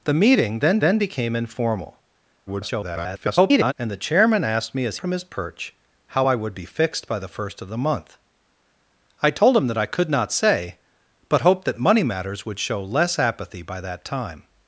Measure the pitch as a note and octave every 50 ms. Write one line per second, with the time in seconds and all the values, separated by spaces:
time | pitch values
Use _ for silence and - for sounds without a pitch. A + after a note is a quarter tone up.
0 | _ - C#3+ D#3 G3 A#3+ C4+ G#3 B2+ G#2 A2 A2+ C3+ D#3+ G3+ A3 D3 E3 G#3 A3
1 | G3+ F#3+ - - A#2+ A#2 A#2 A#2 A#2 A2+ - - A#2+ A2+ A2+ G2 D#2+ - _ _
2 | _ _ _ _ _ _ _ _ _ G2 G2 G2 F#2+ - - A2 G2+ F2+ E2+ E2
3 | E2+ F2+ F#2+ - - G#3+ - - F#3+ F#3+ C#4+ B3 - A#2+ - - B2 A2 G#2 F#2+
4 | - - D3+ F3+ G#3+ A#3 A3 G3+ C#3+ A2 A2 A2+ - - - C3+ B2+ A2 G2 -
5 | - F3+ F3+ F3+ F3+ _ - - F2 E2+ - - - - _ _ _ _ _ _
6 | _ _ - C3 C3+ C3 B2+ A#2 G#2+ A2 G2 F#2+ F2 - - - D#3+ D#3+ - -
7 | - _ A#2 G2+ F#2 F#2+ - - G#2+ F#2+ - - G2 F#2 A2 A#2 C3 D#3 C#3+ F#2
8 | - - - _ _ _ _ _ _ _ _ _ _ _ _ _ _ _ _ _
9 | _ _ _ _ - D3 D3 - G#3 B3 C4 A3 D3 A#2+ A2+ G#2+ G#2+ - - -
10 | F3+ D#3 D3+ B2+ A2 - - - - A3 E3+ G2 F2+ F2 - _ _ _ _ _
11 | _ _ _ _ _ _ D3+ C3 B2 F3+ F#3+ F#3+ - C#3 A#2 A2+ B2 E3 A3 A#3
12 | F3 A#2+ G2 F#2 F#2 F#2+ G2+ - - A2 G2+ - - - A#2 G2+ G2 F#2+ A2 C#3+
13 | E3+ E3+ - - C3 A#2 A2 - F#2+ - - F2+ E2+ - F#2 F#2 F2+ F#2 F2+ F2
14 | _ - C#3 C3+ A#2+ E2+ D#2 D2 _ _ _ _ _